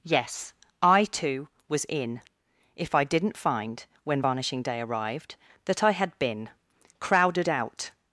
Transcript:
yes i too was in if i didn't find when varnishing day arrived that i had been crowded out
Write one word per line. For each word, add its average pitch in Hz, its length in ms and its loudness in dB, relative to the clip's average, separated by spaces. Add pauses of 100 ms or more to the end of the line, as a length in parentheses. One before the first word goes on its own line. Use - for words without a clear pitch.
yes - 500 -2 (280)
i 190 240 6
too 143 420 -4 (200)
was 151 200 -2
in 123 340 -4 (540)
if 175 200 -4
i 143 80 6
didn't 165 340 0
find 113 480 -4 (180)
when 143 200 0
varnishing 131 420 0
day 120 180 -4
arrived 113 540 -6 (300)
that - 180 0
i 214 80 6
had 180 280 -2
been 113 300 -2 (500)
crowded 180 500 2
out 127 420 -4 (220)